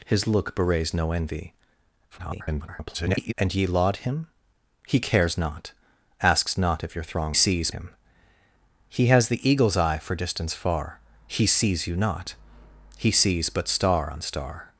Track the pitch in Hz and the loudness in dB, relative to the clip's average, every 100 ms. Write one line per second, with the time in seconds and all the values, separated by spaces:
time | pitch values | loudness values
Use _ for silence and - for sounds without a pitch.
0 | - 107 - 107 - - 90 85 80 85 | 0 0 2 0 0 -2 2 2 0 -2
1 | 80 85 80 78 80 _ _ _ _ _ | -2 -2 -4 -6 -10 _ _ _ _ _
2 | _ - 82 80 - 76 - - - - | _ -14 -12 -8 -4 -4 -6 -12 -12 -4
3 | 85 92 - - 92 98 95 90 92 98 | -2 -2 -2 -2 0 2 2 4 2 0
4 | 123 147 160 _ _ _ _ _ - 135 | -4 -4 -8 _ _ _ _ _ -2 0
5 | - 107 85 90 80 76 - _ _ _ | 2 2 2 0 -4 -6 -16 _ _ _
6 | _ _ 92 82 - - 87 82 80 85 | _ _ 2 2 0 0 0 0 -4 -8
7 | 80 87 78 73 104 87 80 - 90 - | -6 -4 -2 0 2 2 -2 -6 -12 -18
8 | _ _ _ _ _ _ _ _ _ - | _ _ _ _ _ _ _ _ _ 2
9 | 120 127 117 117 131 139 113 92 82 78 | 6 6 4 0 2 4 4 4 2 0
10 | - 90 87 - 82 - 92 82 69 - | -4 -4 -4 -4 -6 -4 -2 -2 -4 -14
11 | _ - - - 104 - 110 87 - 87 | _ -20 -10 0 2 2 0 0 -2 -2
12 | 107 85 - - - - - - - - | -2 -4 -10 -16 -20 -20 -20 -20 -20 0
13 | 113 - 104 85 80 - - - 95 87 | 2 4 2 2 0 -4 -4 0 2 2
14 | 76 73 - - 67 - - | 0 -8 -8 -8 -8 -12 -16